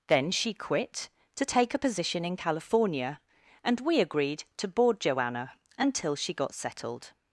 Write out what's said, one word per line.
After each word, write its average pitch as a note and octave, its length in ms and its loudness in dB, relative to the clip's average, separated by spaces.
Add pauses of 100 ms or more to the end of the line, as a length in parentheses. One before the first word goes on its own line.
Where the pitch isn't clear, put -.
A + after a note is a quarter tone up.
Then D3+ 240 4
she A3 220 -2
quit - 560 -4 (260)
to C#4 100 0
take B3 280 2
a C#4 60 -2
position F3+ 460 -2
in F3+ 120 -4
California, D#3+ 840 0 (420)
and A#3+ 180 0
we D#4 180 4
agreed D3 440 0 (140)
to G#3 100 -2
board A#3 320 2
Joanna B2+ 540 0 (240)
until B3 380 0
she - 180 -6
got - 200 -4
settled. - 600 -8 (200)